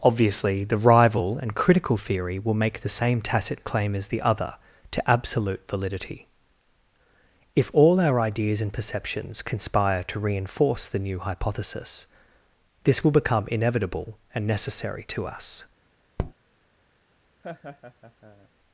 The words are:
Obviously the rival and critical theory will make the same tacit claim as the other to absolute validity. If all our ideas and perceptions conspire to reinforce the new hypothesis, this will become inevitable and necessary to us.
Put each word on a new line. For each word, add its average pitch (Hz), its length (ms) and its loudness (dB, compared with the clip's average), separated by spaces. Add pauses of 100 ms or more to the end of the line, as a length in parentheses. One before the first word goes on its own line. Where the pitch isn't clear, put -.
Obviously 107 600 2
the 104 160 -2
rival 117 580 6
and 110 180 -8
critical 175 420 2
theory 92 420 -4
will 107 160 0
make 110 240 0
the - 100 -4
same 120 320 2
tacit - 420 -2
claim 104 320 -2
as 98 120 -4
the 110 140 -4
other 104 340 0 (360)
to - 200 0
absolute 107 560 -2
validity. 95 600 -6 (1300)
If 131 180 2
all 170 260 6
our 143 200 2
ideas 107 420 0
and 101 120 -4
perceptions - 680 -6
conspire 98 600 0
to - 160 -8
reinforce 104 680 0
the - 120 -4
new 98 200 -6
hypothesis, - 880 -6 (760)
this - 200 2
will 156 80 4
become 127 380 2
inevitable 110 680 -2 (160)
and 107 140 -4
necessary 107 600 -2
to 104 180 -6
us. - 380 -4 (3000)